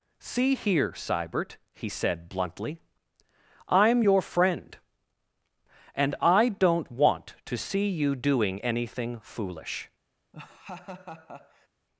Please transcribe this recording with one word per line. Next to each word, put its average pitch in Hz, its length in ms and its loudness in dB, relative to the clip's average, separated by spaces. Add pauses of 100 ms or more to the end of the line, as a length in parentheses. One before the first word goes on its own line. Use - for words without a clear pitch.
(180)
'See 262 360 0
here, 151 380 0
Sybert,' 87 640 -4 (140)
he - 160 -8
said 87 400 -2
bluntly, 92 520 -4 (880)
'I'm 226 340 4
your 196 220 4
friend, 175 560 0 (1160)
and 139 300 0
I 190 280 4
don't 175 420 2
want 117 420 2 (120)
to 117 120 -4
see 202 300 -2
you 151 260 0
doing 117 480 0
anything 120 600 -4
foolish. - 680 -8 (2000)